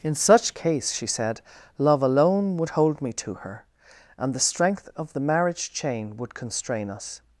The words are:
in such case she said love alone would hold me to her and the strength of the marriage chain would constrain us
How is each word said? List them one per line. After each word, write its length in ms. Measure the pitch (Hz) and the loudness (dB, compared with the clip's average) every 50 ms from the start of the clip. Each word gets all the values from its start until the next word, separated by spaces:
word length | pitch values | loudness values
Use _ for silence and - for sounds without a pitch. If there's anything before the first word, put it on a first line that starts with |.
| - | -2
in 120 | 156 151 | -2 -2
such 380 | - - - 214 233 - - - | 0 6 8 8 8 6 0 -8
case 380 | - - 165 160 131 - - - | -2 -2 -2 -2 0 -2 -4 -6
she 120 | - 120 | -4 -6
said 360 | 104 - - 113 110 113 - _ - - - - _ _ | -6 -4 -2 -2 -2 -4 -6 _ -20 -20 -20 -20 _ _
love 240 | - 139 147 147 135 | 2 4 4 4 6
alone 560 | 135 131 131 139 151 180 190 202 202 196 185 | 4 4 6 6 6 4 4 2 0 -2 -2
would 140 | 165 165 156 | -2 -4 -2
hold 300 | - 160 156 156 151 - | 2 2 4 4 2 0
me 120 | 143 123 113 | -6 -6 -6
to 220 | - - 110 95 | -8 -8 -8 -10
her 300 | - - 98 101 113 _ _ _ _ _ - - - _ _ _ | -10 -12 -14 -16 -16 _ _ _ _ _ -20 -20 -20 _ _ _
and 160 | - - 135 123 | -6 -4 -4 -2
the 60 | - | -2
strength 500 | - - - - 175 185 202 - - - _ | -2 -2 0 2 2 2 2 -2 -8 -16 _
of 180 | - 160 156 - | -10 -10 -6 -6
the 60 | 139 | -4
marriage 520 | 139 147 156 165 175 175 170 - - - | 0 2 2 2 2 0 -2 -4 -10 -10
chain 460 | - - - 143 120 113 107 107 107 | -8 -6 -4 -4 -4 -4 -6 -8 -8
would 160 | 113 123 - - | -10 -10 -10 -10
constrain 560 | - 127 117 - - - - 123 110 104 101 | -12 -10 -8 -8 -8 -6 -4 -4 -4 -4 -6
us 320 | 98 104 - - - - _ _ _ _ | -8 -12 -12 -14 -16 -16 _ _ _ _